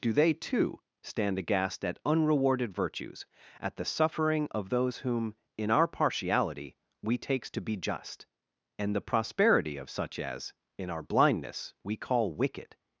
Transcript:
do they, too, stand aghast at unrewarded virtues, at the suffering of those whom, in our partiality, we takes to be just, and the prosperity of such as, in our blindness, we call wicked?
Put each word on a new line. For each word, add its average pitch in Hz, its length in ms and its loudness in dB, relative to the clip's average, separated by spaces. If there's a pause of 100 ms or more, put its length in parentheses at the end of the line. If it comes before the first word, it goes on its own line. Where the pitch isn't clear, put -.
do 117 100 2
they, 151 220 4
too, - 460 0 (220)
stand 101 380 0
aghast 95 460 0
at 90 200 -2
unrewarded 135 680 2
virtues, 80 520 -4 (340)
at 98 160 -4
the 87 80 -6
suffering 156 680 0
of 98 180 -4
those 123 280 0
whom, 117 360 -2 (220)
in 107 140 -2
our 151 180 4
partiality, 87 880 0 (260)
we 117 160 0
takes - 320 -2
to - 100 -4
be 107 160 -4
just, - 500 -8 (520)
and 104 160 0
the 98 80 0
prosperity 113 760 2
of 67 140 -8
such - 280 -4
as, 67 360 -6 (240)
in 90 120 -4
our 80 120 -4
blindness, 101 800 2
we 107 140 -4
call 117 360 0
wicked? - 440 -4 (240)